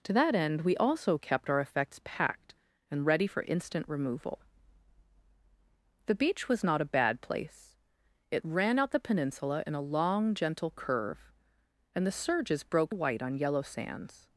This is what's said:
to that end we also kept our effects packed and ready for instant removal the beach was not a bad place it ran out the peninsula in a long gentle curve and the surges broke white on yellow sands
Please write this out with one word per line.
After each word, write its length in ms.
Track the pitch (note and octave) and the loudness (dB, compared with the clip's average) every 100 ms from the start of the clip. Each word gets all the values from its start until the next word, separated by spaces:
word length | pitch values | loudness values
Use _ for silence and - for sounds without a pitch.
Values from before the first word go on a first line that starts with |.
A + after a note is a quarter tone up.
to 100 | - | 2
that 220 | G#3+ D#4+ | 4 4
end 260 | A3 D#3 D#3 | 4 2 0
we 140 | E3+ - | 0 2
also 400 | B3 C4 - D#3 | 2 2 0 0
kept 320 | - C3 - | 2 0 2
our 120 | C#3 | 0
effects 400 | C#3 C#3+ C#3 - | 0 -2 -2 -6
packed 500 | - - D#3 - - - _ _ _ | -16 -2 -2 -2 -16 -20 _ _ _
and 140 | D3 | -2
ready 220 | D3 D#3+ G3 | 2 2 0
for 160 | - | -4
instant 440 | - E3+ - E3+ - | -2 -2 -2 -6 -4
removal 500 | D3 C3+ - - - _ _ - _ _ _ _ _ _ _ _ _ _ _ _ _ | -4 -2 -4 -6 -10 _ _ -20 _ _ _ _ _ _ _ _ _ _ _ _ _
the 100 | - | -2
beach 340 | G3+ D4+ - - | 2 2 2 0
was 140 | A#3+ | 2
not 180 | F3+ D3+ | 2 2
a 140 | D3 | 2
bad 260 | C3+ A#2 A#2 | 4 4 2
place 560 | - - D#3 - - _ _ _ _ _ _ | -4 -6 -6 -14 -20 _ _ _ _ _ _
it 140 | - | -4
ran 340 | D#3+ E3 G#3 B3+ | 0 2 2 2
out 120 | C#4 | 2
the 80 | D4 | 0
peninsula 640 | - G3 C3+ - C#3 D3 - | 0 0 0 -2 -4 -2 -2
in 80 | |
a 60 | D3+ | -4
long 520 | C#3+ D3+ E3+ G3+ A3 | -2 0 0 2 0
gentle 360 | G3+ D#3+ D#3+ E3 | 0 -2 -2 -6
curve 600 | - - B2 G#2 - - _ _ _ _ _ _ | -6 -2 -2 -2 -8 -16 _ _ _ _ _ _
and 140 | F3+ F#3 | -2 -2
the 100 | - | -2
surges 460 | - E4+ C4+ D3 | -2 -2 0 -4
broke 300 | - E3 D#3+ | 0 0 0
white 340 | G3+ C#3+ A2 | 0 -2 -2
on 160 | B2+ C3+ | -4 -2
yellow 240 | C#3+ C#3+ | 0 0
sands 680 | C#3 - - - - - _ | -4 -10 -8 -10 -14 -18 _